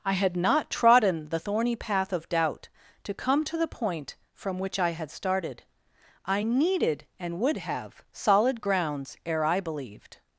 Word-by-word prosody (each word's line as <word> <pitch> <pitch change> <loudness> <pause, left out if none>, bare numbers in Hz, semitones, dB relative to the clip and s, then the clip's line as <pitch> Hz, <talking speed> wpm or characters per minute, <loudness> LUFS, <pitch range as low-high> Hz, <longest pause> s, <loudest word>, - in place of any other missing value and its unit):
I 195 - +1
had 190 -1 +1
not 190 +13 +2
trodden 205 -10 +5
the 165 - -1
thorny 220 +7 -1
path 195 -4 -2
of 165 -2 -3
doubt 165 -3 0 0.3
to 200 - -5
come 275 +8 +1
to 330 - -4
the 330 0 +1
point 175 - -5 0.2
from 190 -2 -5
which 190 +1 -3
I 175 -2 +2
had 160 -3 -7
started; 190 +4 -3 0.6
I 200 +2 0
needed, 265 - +1
and 175 -1 -6
would 275 +7 +1
have, - - -7
solid 225 +4 +3
grounds 160 -9 -1
ere 160 -2 0
I 175 +5 +2
believed. 145 - -9
190 Hz, 170 wpm, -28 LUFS, 165-230 Hz, 0.6 s, trodden